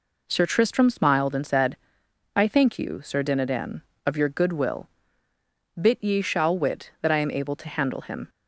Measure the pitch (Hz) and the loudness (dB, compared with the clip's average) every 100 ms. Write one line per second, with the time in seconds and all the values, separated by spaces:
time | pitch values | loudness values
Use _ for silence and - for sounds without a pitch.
0 | _ _ _ - 175 - 226 - 254 - | _ _ _ -2 2 2 2 4 2 4
1 | 151 139 139 135 - 135 131 139 _ _ | 2 4 2 -2 0 0 0 -2 _ _
2 | _ _ _ - 208 277 269 - - 80 | _ _ _ 0 2 4 2 0 -8 -8
3 | - 143 139 135 131 127 - 160 _ _ | -6 -4 0 -2 -2 -4 -6 -10 _ _
4 | - 147 147 143 180 160 127 58 - _ | -4 0 -2 0 -2 0 -4 -4 -12 _
5 | _ _ _ _ _ _ _ - 185 247 | _ _ _ _ _ _ _ 0 2 2
6 | 208 202 190 180 160 180 143 - - _ | 0 -2 -2 0 0 2 -2 -2 -12 _
7 | 156 156 151 139 139 143 156 - 135 - | 0 0 0 -4 -4 -6 -6 -2 -2 -4
8 | - 73 - _ | -8 -10 -12 _